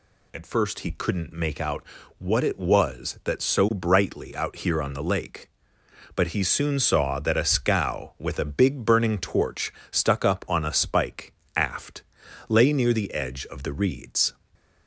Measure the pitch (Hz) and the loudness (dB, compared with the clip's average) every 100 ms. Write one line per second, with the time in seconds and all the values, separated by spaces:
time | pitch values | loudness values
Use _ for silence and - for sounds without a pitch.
0 | _ _ _ 85 - 117 104 - 87 - | _ _ _ -14 -4 -2 0 -4 -8 -4
1 | - 92 80 82 80 73 76 76 - - | -2 -2 -4 -4 -4 -2 -4 -4 -8 -20
2 | - _ 90 117 147 - 87 101 76 62 | -20 _ 0 2 2 -2 4 6 6 -2
3 | 64 - - 82 - - 101 104 87 92 | -10 -6 -6 -4 -2 2 2 2 4 4
4 | 101 73 67 71 78 - 92 78 71 69 | 4 -6 -10 -6 -6 -4 -2 0 -2 -4
5 | 78 95 - - - _ _ _ _ - | -2 -2 -4 -16 -20 _ _ _ _ -20
6 | - - 85 101 92 - 147 139 - 80 | -8 -2 0 0 0 0 0 0 2 2
7 | 71 69 76 80 82 - - 95 67 52 | 2 0 0 0 0 0 0 0 0 -4
8 | - _ 85 80 76 71 131 139 110 113 | -12 _ -4 -2 -4 4 4 4 2 4
9 | 113 104 - 104 67 - - - - - | 4 -2 -2 0 0 -4 -10 -12 -6 0
10 | - 107 107 95 - 85 76 - - 90 | 2 2 2 0 -2 -2 -2 -4 0 0
11 | 65 - - _ _ 80 69 - - - | 0 -6 -18 _ _ -2 -2 -4 -14 -20
12 | _ _ - - - 110 135 147 120 110 | _ _ -20 -20 2 4 6 4 2 2
13 | 101 76 65 64 - 69 69 71 98 64 | 0 -4 -6 -8 -10 -6 -6 0 -2 -2
14 | - - - _ _ _ _ _ | -8 -2 -2 _ _ _ _ _